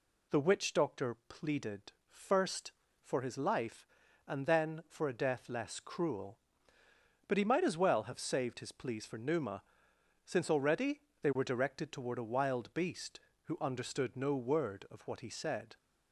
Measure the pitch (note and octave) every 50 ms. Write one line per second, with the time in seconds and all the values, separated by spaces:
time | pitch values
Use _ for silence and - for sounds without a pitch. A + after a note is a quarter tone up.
0 | _ _ _ _ _ _ - D3+ C3+ F3 G3+ G#3 - - - F3 D3 C#3+ _ -
1 | C#3+ A#2+ A#2 _ _ _ - - - D3+ D3 C#3 - A2 G2+ G2+ _ - _ _
2 | _ _ _ - - - G3+ F#3+ F#3+ - - - _ - _ _ _ _ _ _
3 | _ - - C3+ B2+ C3 G#2+ C3+ C#3 F#3 A3 D#3+ A#2 A2 - - - _ _ _
4 | _ _ _ _ _ - D#3 C#3 C#3 E3+ E3 D#3+ D#3 D#3 D#3+ D#3+ - _ - -
5 | D#3+ C#3+ A#2+ G#2+ C#3+ C3 B2+ B2 - - A#2+ A#2+ A2 - - - _ - - -
6 | F3 D#3+ A#2+ F#2+ G2 G2 G2 _ _ _ _ _ _ _ _ _ _ _ _ _
7 | _ _ _ _ _ - G3+ G3+ G3+ G#3 B3+ D#4+ F#4 C#4+ D#3+ D#3+ F#3 F#3 C3 G#2+
8 | G#2+ A2+ A#2 - - - - C#3 B2+ A#2+ - - A#2 - - - - C3 A#2 A2
9 | - - - A2+ A2+ C#3 E3+ E3+ C#3+ G#2+ F#2+ G2 _ _ _ _ _ _ _ _
10 | _ _ _ _ _ - - F3+ D#3 - D#3+ D3 C3+ D3 D#3+ E3+ B3+ C#4+ D4 _
11 | _ _ _ _ - D3 C3+ C3 C3 - C3 A#2 C3 C#3+ - - D#3+ C#3 - D3
12 | B2 A#2+ B2 A#2+ A#2 G#2+ A#2+ C3 C#3 C3+ C3 B2 A2 - _ D#3+ E3 F3 A2 -
13 | - - _ - _ _ _ _ _ - D#3+ - D#3 C#3 B2+ A#2+ A#2+ - - -
14 | C3 A#2 - B2+ C3 C#3+ C#3+ C3+ A#2 A#2+ D3 D#3+ C#3+ G#2 G2 G2 - - - G#2+
15 | - - A2+ - - G#2+ - - - D#3+ C3+ G#2+ G#2+ - - _ _ _ _ _
16 | _ _